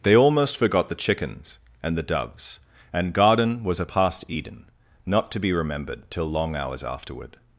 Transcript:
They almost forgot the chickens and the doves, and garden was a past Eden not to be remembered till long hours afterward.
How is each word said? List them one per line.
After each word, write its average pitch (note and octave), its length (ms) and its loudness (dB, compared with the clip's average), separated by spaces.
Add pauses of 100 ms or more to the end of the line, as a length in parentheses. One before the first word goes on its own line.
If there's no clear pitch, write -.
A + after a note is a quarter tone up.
They G2+ 120 6
almost C#3+ 420 4
forgot F#2+ 320 2
the E2+ 60 -6
chickens - 640 -4 (240)
and E2 140 -2
the D#2+ 60 -4
doves, C#2 560 -6 (320)
and F2 220 -2
garden A2+ 500 4
was F2+ 160 -2
a F2+ 60 -2
past F#2 440 0
Eden - 360 -10 (420)
not G2+ 260 0
to A2 80 -4
be F#2 120 0
remembered D2 580 -4
till E2 160 -4
long D#2 300 -2
hours C2+ 280 -6
afterward. B1 520 -12 (240)